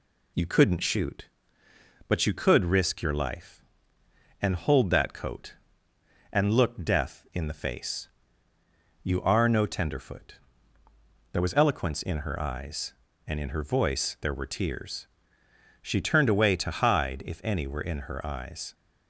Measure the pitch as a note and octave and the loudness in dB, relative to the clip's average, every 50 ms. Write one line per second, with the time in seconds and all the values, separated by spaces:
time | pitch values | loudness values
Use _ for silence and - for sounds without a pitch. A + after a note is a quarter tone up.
0 | _ _ _ _ _ _ _ - F2 F2 - - C#3+ G#2 F2+ E2+ - - - A2 | _ _ _ _ _ _ _ -2 -2 2 6 6 6 6 6 0 0 -2 -2 -2
1 | E2 C2+ - - - _ _ _ _ _ _ _ _ _ _ - - _ _ _ | -2 -2 -6 -10 -20 _ _ _ _ _ _ _ _ _ _ -20 -20 _ _ _
2 | - _ G#2+ F#2 - G#2+ F#2 - - G3 F3+ C3 F2+ E2+ F2+ F#2+ F2+ - - - | -2 _ 0 2 2 -2 -2 2 4 6 6 6 6 4 2 2 2 0 -4 -4
3 | - D#2 D2 D2 C#2 B1 - E2+ - - - _ _ _ _ _ _ _ _ _ | -2 -2 0 0 -2 -4 -4 -8 -14 -20 -20 _ _ _ _ _ _ _ _ _
4 | _ _ _ _ _ _ _ _ - G2 F#2 F2 - - D3 C3+ A2+ F2+ E2+ D#2 | _ _ _ _ _ _ _ _ -2 -2 -2 -2 2 4 4 4 4 4 2 2
5 | C#2 - - - - C2+ A#1 - - - - _ _ _ _ _ _ _ _ _ | 2 0 -6 -8 -8 -6 -8 -8 -14 -20 -20 _ _ _ _ _ _ _ _ _
6 | _ _ _ _ _ _ - G2+ G2+ G2+ G#2+ B2 B2 - - - E2 F#2+ G2 D#2 | _ _ _ _ _ _ 0 2 2 4 6 4 4 4 2 -6 -2 2 2 2
7 | C2 - - - _ - _ F2+ D#2+ D2+ D2 - - C#2 B1 - - - - - | 2 -2 -8 -20 _ -8 _ -4 -4 -4 -6 -4 -4 -6 -6 -6 -8 -10 -10 -10
8 | - _ _ _ _ _ _ _ _ _ _ _ _ _ _ _ _ _ _ _ | -12 _ _ _ _ _ _ _ _ _ _ _ _ _ _ _ _ _ _ _
9 | - F#2+ F#2 F2+ - F#2 G#2 A2+ A#2 A#2 A#2 A2 G#2+ G#2 - - F2 D2+ C2+ C2 | -2 -2 -2 0 2 2 4 4 4 4 4 2 2 0 -2 -2 -2 -2 -4 -6
10 | - - - - - - - - _ _ _ _ _ _ _ _ _ - _ _ | -10 -10 -14 -14 -14 -20 -20 -20 _ _ _ _ _ _ _ _ _ -20 _ _
11 | _ _ _ _ _ _ - F#2 F2+ F2+ - C#3 D#3 D3+ C#3 - - D#2+ D2+ - | _ _ _ _ _ _ -2 0 0 2 4 4 4 4 2 0 -4 -4 -4 -4
12 | - F#2 E2 D2+ C#2+ C#2+ C#2+ - D2+ C#2+ B1 B1+ C#2 C#2+ D2+ - - - _ _ | -4 -4 -4 -4 -4 -4 -4 -4 -4 -4 -6 -6 -10 -10 -10 -10 -10 -10 _ _
13 | _ _ _ _ _ - D2+ D2+ D2 C#2 C#2+ D#2 D2 - B2+ C3 A2 D2 C2 B1+ | _ _ _ _ _ -6 -4 -4 -4 -4 -4 -6 -4 -2 0 0 0 0 0 -2
14 | - - - _ - D2+ C#2 C2+ C2+ - - - G2 D#2+ B1+ - - - - - | -4 -6 -8 _ -6 -6 -4 -4 -6 -8 -6 -4 -4 -4 -4 -6 -10 -12 -14 -14
15 | - _ _ _ _ _ _ _ _ _ _ _ _ _ _ _ _ - - G2+ | -16 _ _ _ _ _ _ _ _ _ _ _ _ _ _ _ _ -2 -2 -2
16 | F2 - - D#3 C#3+ A#2+ G#2 G2 A2 G#2 F#2+ F2 - - - - - A#2+ G#2 E2 | 0 2 2 2 4 4 4 4 4 2 2 0 -2 -6 -2 0 2 2 4 2
17 | C2+ C2+ C2+ C2+ - - E2 - - - G#2 F2 C#2+ C2+ C#2+ D2 - F2 D#2+ C#2+ | 0 -2 -6 -8 -8 -10 -10 -6 -4 -4 -2 -2 -4 -4 -6 -6 -4 -4 -6 -6
18 | C#2 - C#2 - - D2 C#2 B1+ B1 - - - - - - _ _ _ _ _ | -6 -8 -8 -8 -6 -6 -8 -8 -8 -12 -12 -14 -14 -14 -16 _ _ _ _ _
19 | _ | _